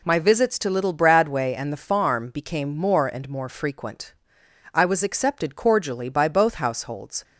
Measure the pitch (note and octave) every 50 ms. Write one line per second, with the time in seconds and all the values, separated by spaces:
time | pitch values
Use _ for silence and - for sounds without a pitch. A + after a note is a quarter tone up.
0 | - F3 E3 E3+ D#3 G3 A3 A3 B3+ B3 - - - G3+ F#3+ F#3+ F#3+ F#3+ E3+ D3
1 | E3 D#3+ E3 E3 D#3+ D3 C#3 C3+ C3 C3 B2+ A2 C#3 D3 D3 - - - G3 G3+
2 | F#3+ D3 B2 A#2 A#2 B2 - D3 - - F3 D3+ C#3 C#3+ D3 D3+ F3+ G3+ G3 D#3+
3 | C#3 B2+ - B2+ C3+ C3+ C#3+ C3+ C3 B2+ - - - D3 C#3 - - A2 - -
4 | - - _ _ _ _ _ _ _ _ _ _ _ - - D#3+ F3+ F3 G3 F3+
5 | G3 G3 - - - C4+ - _ - C#3+ - - - A#3 A3 G#3+ E3+ D3 A#2+ A#2+
6 | B2 B2+ C3+ D3 D3+ D#3+ D3 F#3+ G#3+ A3+ - - D3+ A#2+ A#2 - - - A#2 G2
7 | G#2+ - - - - _ _